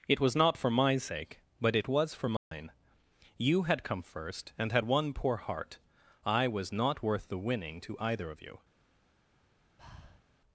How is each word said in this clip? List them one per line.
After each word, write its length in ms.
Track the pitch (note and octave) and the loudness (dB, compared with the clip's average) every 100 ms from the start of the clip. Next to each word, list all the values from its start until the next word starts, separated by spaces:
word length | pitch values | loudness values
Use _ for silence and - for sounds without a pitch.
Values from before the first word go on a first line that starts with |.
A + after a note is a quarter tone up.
| - | 2
"It 120 | C#3+ | 4
was 160 | C3+ | 4
not 220 | D3+ D#3 - | 6 4 4
for 140 | B2+ | 2
my 260 | A#2 C3+ C3+ | 4 4 2
sake." 440 | - D#2 D#2 - _ _ | -2 -8 -8 -16 _ _
"But 160 | A2+ | 2
it 120 | A2 A2+ | 2 2
was 280 | C#3 D#3 | 0 0
for 140 | - B2 | -2 -4
mine. 440 | A2 _ D#2 D#2 _ _ _ _ _ - _ | -4 _ -14 -14 _ _ _ _ _ -20 _
You 260 | B2 F3+ | 2 2
had 200 | E3+ D3+ | 2 -2
come 180 | - F#2 | 0 -6
first, 520 | - - D#2+ - - - | -4 -8 -8 -10 -14 -4
and 140 | A2 | 2
had 140 | A#2+ | 2
won 300 | A2 C#3 D3+ | 4 2 2
poor 240 | C3 C3+ A#2 | -2 -2 -2
heart. 420 | - E2 - - _ _ _ _ G#2 | -4 -6 -8 -14 _ _ _ _ 0
I 220 | A2 B2+ | 2 2
was 240 | G#2 F2+ | 0 -2
not 300 | G2+ B2+ D3 | 0 0 0
worth 260 | A2 G#2 - | 0 0 -2
the 100 | F#2 | -4
winning 440 | G#2+ A#2+ D#2+ E2+ | -2 -2 -4 -10
to 180 | - - | -10 -6
either 300 | A2+ A2+ E2 | -4 -2 -6
of 120 | D#2 | -8
you." 180 | - - _ _ _ _ _ _ _ _ _ _ _ _ - - - - _ _ _ | -14 -16 _ _ _ _ _ _ _ _ _ _ _ _ -20 -18 -20 -20 _ _ _